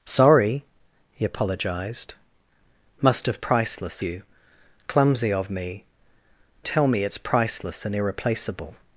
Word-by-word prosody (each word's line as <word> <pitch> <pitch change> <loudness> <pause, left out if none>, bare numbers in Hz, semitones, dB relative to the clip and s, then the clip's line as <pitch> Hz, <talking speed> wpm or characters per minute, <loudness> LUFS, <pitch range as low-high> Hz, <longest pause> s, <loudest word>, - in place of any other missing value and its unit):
"Sorry," 135 -1 +5 0.5
he - - -3
apologized. 95 +1 -5 0.9
"Must - - +5
have - - -3
priceless - - 0
you. 90 +3 -6 0.7
Clumsy 135 -6 +3
of 95 0 -3
me. 90 0 -8 0.8
Tell 150 -3 +3
me 110 -6 +1
it's 100 - -1
priceless 115 -8 0
and 105 -1 -5
irreplaceable." 105 +3 -3
105 Hz, 105 wpm, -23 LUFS, 95-125 Hz, 0.9 s, Sorry